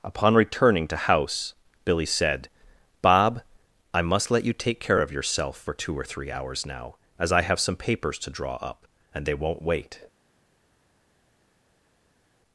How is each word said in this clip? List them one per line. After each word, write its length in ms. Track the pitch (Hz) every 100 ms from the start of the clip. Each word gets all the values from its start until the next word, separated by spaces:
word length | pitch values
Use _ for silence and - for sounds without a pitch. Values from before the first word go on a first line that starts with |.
Upon 320 | 98 - 107
returning 520 | 113 107 - 127 92 78
to 80 |
house 580 | 80 - 82 69 - - - _ _
Billy 200 | - 85
said: 440 | 78 - 80 69 62 _ - _ _ _
"Bob 400 | 95 92 107 120 - - _ _ _
I 80 | 87
must 300 | 85 98 -
let 140 | 117
you 80 | 117
take 260 | - 120 120
care 220 | - 95
of 100 | 73
yourself 460 | 71 - - 69 -
for 160 | -
two 240 | 76 - 73
or 60 |
three 280 | - - 71
hours 340 | 65 65 65
now, 320 | - 65 60 - _ _
as 140 | 85
I 100 | 90
have 180 | 87 90
some 160 | - 92
papers 420 | - 117 78 -
to 100 | -
draw 260 | 67 67 64
up 300 | 64 - _ _ _
and 120 | 76 71
they 80 |
won't 280 | 71 78 82
wait. 400 | 78 80 - - - _ _ _ _ _ _ _ _ _ _ _ _ _ _ _ _ _ _ _ _ _ _ _ _